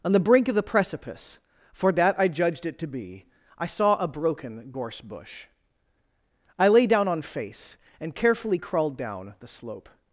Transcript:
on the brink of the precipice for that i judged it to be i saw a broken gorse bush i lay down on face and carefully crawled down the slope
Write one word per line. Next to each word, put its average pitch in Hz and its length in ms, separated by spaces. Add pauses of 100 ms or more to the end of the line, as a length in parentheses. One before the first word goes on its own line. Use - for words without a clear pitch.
on 175 80
the 196 80
brink 226 280
of 247 80
the 202 80
precipice - 760 (340)
for 190 180
that 175 260
i 190 100
judged 170 380
it 165 140
to 165 80
be 98 380 (320)
i 170 100
saw 208 300
a 190 100
broken 135 640
gorse 123 300
bush - 460 (1120)
i 190 100
lay 233 180
down 202 220
on 165 140
face - 540 (220)
and 156 160
carefully 220 440
crawled 156 380
down 101 440
the 120 80
slope 107 400 (240)